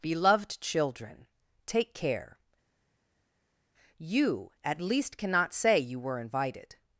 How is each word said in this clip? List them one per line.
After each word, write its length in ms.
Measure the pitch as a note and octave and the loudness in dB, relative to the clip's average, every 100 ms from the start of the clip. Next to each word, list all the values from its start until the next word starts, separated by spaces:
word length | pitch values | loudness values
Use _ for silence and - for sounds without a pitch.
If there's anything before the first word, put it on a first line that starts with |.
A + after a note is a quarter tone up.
Beloved 580 | D#3 E3 F#3 G#3 G#3 - | -2 4 6 6 2 -8
children, 640 | - E3 D3 B2 A2+ - - _ _ _ - | -2 0 0 -2 -16 -16 -20 _ _ _ -2
take 260 | A3+ A#3 | -2 -2
care. 460 | - D#3+ G#2+ - - _ _ _ _ _ _ _ _ _ _ _ _ _ _ _ _ | -4 -2 -2 -6 -20 _ _ _ _ _ _ _ _ _ _ _ _ _ _ _ _
You, 560 | E3 A#3 C#4 A2+ G2 _ | -2 2 2 0 -6 _
at 200 | C#3+ D#3 | -6 -4
least 340 | F3+ C4 C4+ - | 0 0 -2 -6
cannot 380 | G3 F#3 F3 | 0 0 0
say 240 | - A3+ F#3+ | 0 4 4
you 200 | B2 B2 | 2 -6
were 220 | C3 B2 | -6 -6
invited. 560 | A2+ C3+ C3+ - - - _ | -4 -4 -4 -6 -18 -20 _